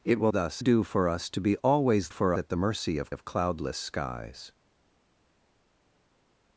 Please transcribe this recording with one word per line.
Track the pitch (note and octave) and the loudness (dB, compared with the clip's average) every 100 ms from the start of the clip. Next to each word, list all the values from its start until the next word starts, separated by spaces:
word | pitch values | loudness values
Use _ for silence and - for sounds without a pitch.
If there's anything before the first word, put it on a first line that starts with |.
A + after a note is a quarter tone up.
It | - A#2 | 0 2
will | A2 | 2
thus | G2+ E2+ - | 2 -2 0
do | B2 A#2 | 4 4
for | G2+ G2+ F2+ | 4 2 2
us | F2 - | 0 -4
to | - | -2
be | G2 G2+ | 0 2
always | B2+ D3 C3 G#2+ F2+ | 2 2 4 2 0
for | - F#2+ F2 | 0 2 2
at | - | 0
the | |
mercy | F2 G2+ G#2+ - D2+ | 0 0 -2 -4 -4
of | C#2 | -4
of | - | -10
cloudless | - - F2+ D#2+ C#2 - | -6 -2 -2 -2 -6 -6
skies!" | - - C2+ A#1+ A1 - - _ _ _ _ _ _ _ _ _ _ _ _ _ _ _ _ _ _ _ _ | -8 -6 -6 -8 -12 -16 -20 _ _ _ _ _ _ _ _ _ _ _ _ _ _ _ _ _ _ _ _